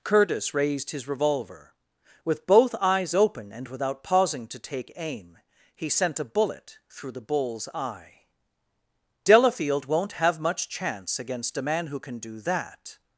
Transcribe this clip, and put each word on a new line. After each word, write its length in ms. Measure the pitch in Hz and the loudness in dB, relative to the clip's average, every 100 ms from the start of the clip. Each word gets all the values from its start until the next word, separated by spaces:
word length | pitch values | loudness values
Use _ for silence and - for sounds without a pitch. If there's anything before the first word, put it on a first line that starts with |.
Curtis 500 | - 208 196 123 - | 4 4 4 0 -2
raised 380 | 143 147 143 - | 0 0 -2 -6
his 160 | 147 123 | -10 -6
revolver. 640 | 135 151 143 95 82 71 _ _ _ _ _ | 0 2 0 -4 -14 -20 _ _ _ _ _
With 220 | - 160 - | -4 -2 8
both 300 | 208 254 - | 8 8 2
eyes 380 | 185 190 175 | 0 2 0
open 380 | 175 214 160 101 | 2 2 0 -12
and 160 | 107 127 | -12 -10
without 360 | 123 135 135 | -4 -4 -4
pausing 440 | - 185 185 139 113 | 2 4 4 -2 -10
to 120 | 123 | -14
take 320 | - 135 - - | -8 -8 -8 -8
aim, 420 | 160 120 87 82 _ _ _ _ | -8 -8 -14 -20 _ _ _ _
he 140 | 156 | -4
sent 300 | - 175 151 | 0 0 -2
a 40 | |
bullet 560 | 131 208 202 76 - - _ | -2 0 0 -2 -16 -20 _
through 220 | - 135 | -12 -10
the 100 | 120 | -12
bull's 460 | 110 147 127 113 - | -2 0 0 -4 -8
eye. 540 | 165 131 98 82 _ _ _ _ _ _ _ _ _ _ _ | -6 -6 -8 -16 _ _ _ _ _ _ _ _ _ _ _
"Delafield 600 | - 220 254 - 147 143 131 | 8 8 8 0 -2 -2 0
won't 260 | 156 202 | -2 -2
have 280 | - 165 160 | 0 0 0
much 280 | 160 175 - | -6 -6 -8
chance 500 | - 185 104 90 - | -8 -8 -8 -8 -10
against 380 | 120 123 117 147 | -6 -6 -6 -6
a 60 | |
man 260 | 135 160 165 | -4 -4 -4
who 120 | 139 | -10
can 180 | 139 120 | -10 -12
do 220 | 113 110 | -10 -8
that!" 580 | 131 180 90 - - - _ | -4 -4 -6 -16 -20 -20 _